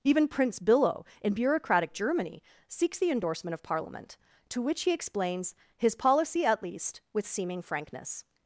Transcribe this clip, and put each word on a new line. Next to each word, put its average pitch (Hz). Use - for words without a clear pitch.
Even 285
Prince 254
Billow 220
in 208
bureaucratic 226
Germany 185
seeks -
the 349
endorsement 175
of 160
Parliament, -
to 247
which 285
he 359
explains 180
his 220
policy 302
at 220
least 185
with 208
seeming 180
frankness. -